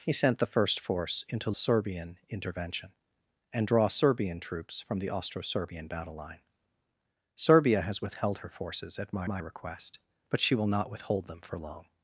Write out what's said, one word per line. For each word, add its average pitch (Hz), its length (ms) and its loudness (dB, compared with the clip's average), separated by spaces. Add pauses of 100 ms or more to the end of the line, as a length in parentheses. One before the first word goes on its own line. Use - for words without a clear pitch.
He 165 100 0
sent 131 260 4
the 139 60 4
first - 340 2
force - 500 -2
into 113 240 -2
Serbian 92 640 0 (100)
intervention 90 640 -6 (580)
and 113 160 0
draw 110 200 6
Serbian 104 520 2
troops - 420 -8
from 101 180 -4
the 98 100 -2
Austro 92 320 -4
Serbian 85 460 -4
battle 82 280 -8
line. 78 240 -14 (960)
Serbia 139 460 6
has 95 200 -4
withheld 101 380 -4
her 92 100 -14
forces - 500 -8
at 104 140 -6
my 95 140 -2
my 95 120 -4
request, 85 600 -10 (300)
but 135 100 0
she - 160 2
will 107 120 2
not 101 220 0
withhold 104 380 -4
them 87 140 -14
for - 180 -8
long. 80 260 -12 (200)